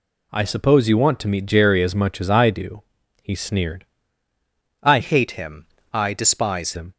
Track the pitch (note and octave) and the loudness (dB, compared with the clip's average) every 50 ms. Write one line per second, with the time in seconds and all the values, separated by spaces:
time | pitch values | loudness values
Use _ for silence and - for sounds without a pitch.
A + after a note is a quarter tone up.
0 | _ _ _ _ _ _ - G#2 G#2+ - - G#2+ - C3+ D3 C#3+ A#2 A2 A2 A2 | _ _ _ _ _ _ -4 -4 -4 -4 -4 -2 2 4 4 4 4 4 2 4
1 | C3 D#3 C3+ - - G#2 G2+ G2 G2 G2+ G#2+ G#2+ G#2 G#2 G2 F#2 F2+ F2+ F2+ G2+ | 4 2 0 -2 -4 -4 -4 -4 -2 2 2 4 4 4 4 2 0 0 0 -2
2 | G2+ G2 - - F2 F#2 G2+ A2+ A#2+ A#2 F#2+ - F#2 - - - _ _ _ _ | -2 -2 -2 -4 -2 2 4 4 4 4 2 -2 -10 -10 -12 -16 _ _ _ _
3 | _ _ _ _ _ - G2 - - - G#2 G2 F2+ E2 E2 F2+ _ _ _ _ | _ _ _ _ _ -8 -8 -8 -6 -4 -2 -2 -2 -4 -6 -12 _ _ _ _
4 | _ _ _ _ _ _ _ _ _ _ _ _ _ _ _ _ - C#3+ D3 C#3 | _ _ _ _ _ _ _ _ _ _ _ _ _ _ _ _ 2 2 2 2
5 | C#3+ - D#3 C#3+ A#2 - - - E2 D#2 D2+ D#2+ - _ _ _ _ _ - A2 | 2 0 0 0 0 0 -6 -12 -12 -12 -14 -18 -20 _ _ _ _ _ -4 -4
6 | G#2 G2+ G#2 - A#2 - - - A#2 G#2 F#2 F2+ E2 - - F2 E2 F2+ _ | -2 -2 -4 0 0 0 0 2 -2 -2 -2 -4 -6 -8 -10 -10 -12 -12 _